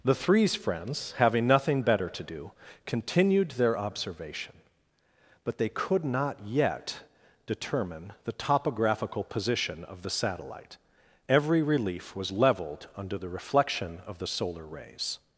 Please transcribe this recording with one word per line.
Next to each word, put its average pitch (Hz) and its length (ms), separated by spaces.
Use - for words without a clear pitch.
The 131 120
threes 208 400
friends, 92 600
having 117 280
nothing 135 380
better 98 260
to - 140
do, 78 280
continued 185 640
their 117 260
observation; 92 760
but - 140
they 110 120
could - 340
not 131 420
yet 113 580
determine 98 680
the 120 60
topographical 110 920
position 95 600
of 92 160
the 95 80
satellite; - 680
every 151 340
relief 120 540
was 95 160
leveled 98 640
under 98 220
the 90 120
reflection 90 760
of 90 120
the 90 80
solar 85 380
rays. 76 540